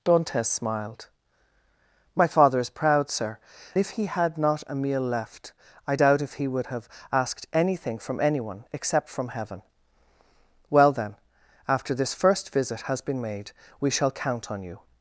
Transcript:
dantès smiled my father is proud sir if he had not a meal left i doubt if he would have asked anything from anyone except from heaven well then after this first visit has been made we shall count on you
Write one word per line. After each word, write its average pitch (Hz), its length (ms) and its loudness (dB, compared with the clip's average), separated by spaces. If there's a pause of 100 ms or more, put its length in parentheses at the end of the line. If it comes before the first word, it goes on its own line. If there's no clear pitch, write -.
dantès 165 440 2
smiled 110 640 -6 (1040)
my 180 100 6
father 139 340 6
is 123 120 -4
proud 147 400 0
sir 110 260 -6 (400)
if 196 120 0
he 214 160 -4
had 170 320 -2
not 151 280 0
a - 80 -10
meal 135 280 -2
left 120 500 -6 (340)
i 139 100 -2
doubt 143 280 4
if 139 120 -8
he 143 120 -4
would 127 220 -4
have 120 200 -8 (240)
asked - 400 -2
anything 165 460 -2
from - 220 -6
anyone 117 520 -2
except - 380 -4
from 123 200 -6
heaven 107 340 -10 (1040)
well 143 220 8
then 107 240 -6 (520)
after 131 280 0
this 131 180 -2
first - 360 2
visit 131 320 -2
has 131 200 -4
been 135 180 -6
made 104 300 -8 (300)
we 139 100 2
shall 135 220 0
count 120 400 -6
on 98 100 -6
you 90 200 -12 (180)